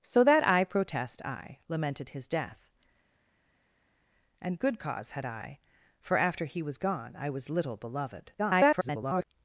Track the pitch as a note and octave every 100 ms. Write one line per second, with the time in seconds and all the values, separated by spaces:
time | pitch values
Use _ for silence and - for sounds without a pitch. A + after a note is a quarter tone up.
0 | - A#3+ B3 D4+ - F3+ F#3 G3 F#3+ C3+
1 | B2+ - - B2+ - - _ D#3+ D3+ C#3
2 | C3+ C#3 - E3 A#2+ - - _ _ _
3 | _ _ _ _ _ _ _ _ _ _
4 | _ _ _ _ F3+ F3+ C4+ A#3 D#3+ B2
5 | A2 C#3+ B2+ A2+ - C#3 _ _ _ _
6 | - F#3 F3+ - D#3 F3 D3 C3+ F#3+ D#3+
7 | A#2 - C#3+ C3+ B2+ E3 D3+ G#2+ A#2 C3+
8 | C3+ - - - G#3 F#3 C#4 D4+ - C3
9 | C3 F#3 - _